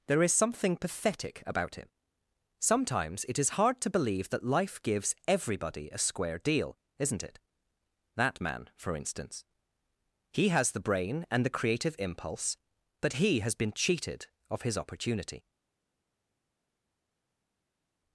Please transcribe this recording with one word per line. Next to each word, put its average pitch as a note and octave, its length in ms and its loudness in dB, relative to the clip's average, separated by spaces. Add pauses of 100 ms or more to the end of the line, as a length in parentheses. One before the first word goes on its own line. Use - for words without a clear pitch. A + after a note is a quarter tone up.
There D3+ 160 6
is F3 100 4
something G#3+ 440 2
pathetic - 680 -4
about F2 300 -4
him. - 140 -14 (680)
Sometimes G#2 680 0
it B2 140 -2
is C3+ 180 2
hard A#3+ 240 4
to - 80 0
believe A2 400 2
that - 140 -2
life D#3 380 0
gives G#2 340 0 (120)
everybody E2 640 0
a - 80 -10
square E2+ 420 -2
deal, C3 380 0 (220)
isn't C3 240 0
it? - 160 -14 (760)
That B2 260 0
man, B1+ 340 -4
for F2 200 -4
instance. - 500 -8 (880)
He G3 180 2
has D3+ 220 4
the G2 140 -6
brain G#2 460 2
and A#2+ 140 4
the C3 120 -2
creative A#2+ 400 0
impulse, E2+ 600 -4 (420)
but D3 140 0
he D#3 260 4
has G#2 160 0
been G#2+ 180 -2
cheated - 540 -2 (220)
of A2 140 -4
his A2 140 0
opportunity. - 680 -4 (2750)